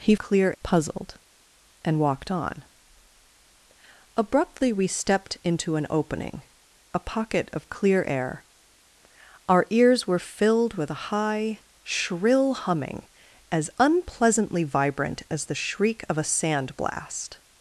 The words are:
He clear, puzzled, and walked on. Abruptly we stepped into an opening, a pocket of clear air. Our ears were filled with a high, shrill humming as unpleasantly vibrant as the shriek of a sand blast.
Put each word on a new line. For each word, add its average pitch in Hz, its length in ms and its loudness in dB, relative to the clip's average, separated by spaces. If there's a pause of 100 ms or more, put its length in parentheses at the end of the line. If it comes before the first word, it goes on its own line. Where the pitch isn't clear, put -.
He 214 140 6
clear, 196 360 2 (100)
puzzled, - 560 -2 (640)
and 160 140 0
walked 143 320 0
on. 151 340 -6 (1500)
Abruptly 262 560 0
we 196 140 0
stepped - 580 -2
into 170 320 0
an 151 140 -2
opening, - 540 -4 (500)
a 175 60 -2
pocket - 520 -4
of - 160 -8
clear 190 360 2
air. 131 420 -4 (1000)
Our 180 240 4
ears 247 340 6
were 180 140 0
filled 226 560 0
with 156 160 -4
a - 180 -8
high, 214 480 -2 (240)
shrill 254 720 2
humming - 540 -4 (440)
as 160 280 -2
unpleasantly 233 840 2
vibrant 143 680 -2
as - 180 -6
the 156 100 -6
shriek - 520 -2
of 156 120 -2
a 151 40 -4
sand 147 520 -2
blast. - 640 -8 (220)